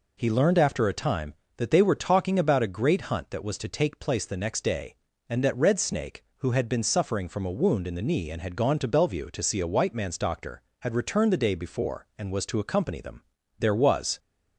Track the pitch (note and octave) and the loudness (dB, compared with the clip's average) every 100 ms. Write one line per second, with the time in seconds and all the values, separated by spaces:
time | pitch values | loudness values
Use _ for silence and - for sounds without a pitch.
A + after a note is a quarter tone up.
0 | _ _ A#2 A2 D3+ F3 C#3+ - G#2+ - | _ _ 0 4 4 4 4 4 0 2
1 | D3+ F2+ D2 - _ - A#2+ E3+ G3+ - | -2 -2 -4 -10 _ -6 2 4 6 2
2 | - F#3 F#3 F#3+ D3+ C3+ A2 F#2+ B2+ F#3 | 2 2 2 0 2 2 2 0 2 2
3 | - G2 - F2+ G2+ - F2+ - D3 - | 0 -6 -4 -6 -6 -6 -8 -2 -2 -2
4 | - A#2 - F#2 G#2 - A#2 D#2+ C#2 _ | -2 -2 -2 -4 -4 -2 -2 -2 -6 _
5 | _ _ _ A#2+ C3 A#2+ E3 G#3 - D#2+ | _ _ _ 0 0 2 2 2 -2 -4
6 | C#2 - _ _ C3 B2+ A2+ A#2+ A2 F3+ | -6 -12 _ _ 0 0 0 -2 0 0
7 | E3 G#2+ F2+ G2+ F#2+ G2 F#3+ A2 F2+ F2 | 0 -4 -4 -4 -4 0 2 2 -2 -4
8 | A#2 D#3+ D#2 E2 F2+ F2 A#2 D3+ B2 C#3+ | -2 -2 -4 -6 -8 -2 0 0 2 2
9 | F3 F2 C2 - - G#2 E2+ G#2 F#3 A#2 | 2 0 -6 -6 -4 -2 0 0 0 -2
10 | F#2+ - F#2+ E2 D2 A#1+ _ _ B2 A#2 | -6 -2 -4 -4 -10 -14 _ _ -4 -2
11 | - G#3 A3 F3 A2+ F2 F2 - D#2+ C2 | 0 2 2 2 2 0 -4 -4 -4 -4
12 | - - G2+ G2 - A2 G2+ G3+ E3+ D2 | -12 -10 -4 -4 -2 -4 0 -2 -2 -6
13 | B1 A1+ _ _ _ _ A2+ G#2 C3+ D2+ | -10 -14 _ _ _ _ 0 4 4 2
14 | A1+ - _ _ _ | -2 -8 _ _ _